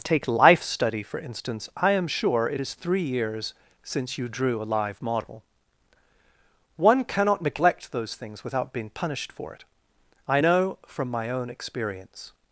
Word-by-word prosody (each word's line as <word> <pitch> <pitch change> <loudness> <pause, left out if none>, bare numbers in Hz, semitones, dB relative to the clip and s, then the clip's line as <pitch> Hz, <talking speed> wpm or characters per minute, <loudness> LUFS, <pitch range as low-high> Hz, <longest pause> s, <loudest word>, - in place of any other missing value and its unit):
Take 160 -3 +1
life 125 +8 +8
study, 110 -2 -1
for 100 - -8
instance, 115 -1 -8
I 190 +2 +4
am 190 -3 +1
sure 115 -5 +1
it 140 -1 -4
is 135 - -4
three 185 +1 -1
years 110 -6 -3 0.3
since 125 -1 -4
you 125 - -4
drew 120 -1 -1
a 110 - -7
live 105 -2 -2
model. 115 -1 -5 1.3
One 220 +10 +6
cannot 200 -4 +1
neglect 165 +3 +1
those 115 -5 -5
things 105 -4 -13
without 130 -2 -3
being 115 -4 -7
punished - - -5
for - - -11
it. - - -21 0.6
I 140 +1 +4
know 180 +4 +4
from 135 -4 -6
my 115 -1 -4
own 125 -1 -4
experience." 105 -6 -8
125 Hz, 165 wpm, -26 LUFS, 110-160 Hz, 1.3 s, life